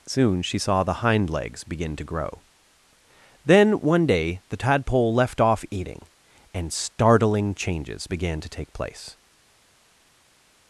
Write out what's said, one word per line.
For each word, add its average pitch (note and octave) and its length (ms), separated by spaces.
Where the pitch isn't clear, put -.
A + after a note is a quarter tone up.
Soon G#2 340
she F2+ 160
saw F#2+ 260
the F2 180
hind A2 280
legs B1 340
begin D#2+ 320
to D2+ 80
grow. D#2 380
Then G3+ 360
one E3 240
day F2 440
the G#2+ 80
tadpole B2+ 560
left B2 280
off A2+ 300
eating, F#2 300
and E2+ 200
startling G#2+ 800
changes D2 520
began E2+ 340
to - 100
take - 240
place. - 420